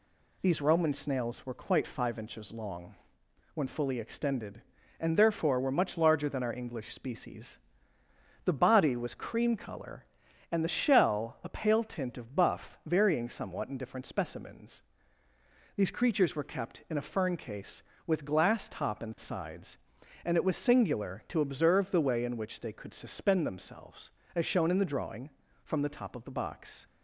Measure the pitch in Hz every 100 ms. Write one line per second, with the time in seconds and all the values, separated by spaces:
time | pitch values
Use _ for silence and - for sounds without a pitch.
0 | _ _ _ _ 190 160 147 165 165 135
1 | - 135 120 113 - 123 - 175 - -
2 | 123 110 107 - 107 113 107 90 87 104
3 | _ _ _ _ _ - 135 - 139 127
4 | 110 - 143 135 104 101 - _ _ _
5 | 165 165 220 208 156 127 135 143 190 -
6 | 160 156 143 131 120 120 120 120 - -
7 | 131 113 117 104 120 - _ _ _ _
8 | _ _ _ _ - 139 185 220 160 120
9 | 120 - - 233 240 220 - - - 110
10 | _ _ _ _ _ 170 160 - - 269
11 | 131 107 117 - - - 208 220 220 -
12 | 127 123 117 143 160 90 - - 151 175
13 | 208 135 120 - 120 180 214 131 131 131
14 | - - 175 113 104 95 110 - _ _
15 | _ _ _ _ _ _ _ - 190 -
16 | 247 214 175 156 139 160 117 - - 151
17 | - 202 185 175 - 104 - - _ _
18 | - 151 143 151 175 220 - - 135 107
19 | 110 - - 107 80 87 - - _ _
20 | - - - 175 185 180 - 254 196 117
21 | 98 101 - 160 143 135 165 190 190 180
22 | 139 120 120 117 107 - 117 - - -
23 | 123 - - 190 139 95 - 107 - -
24 | - _ _ 175 - 185 165 185 180 139
25 | 82 110 135 _ _ _ - 151 143 -
26 | 98 123 135 131 90 - - - - _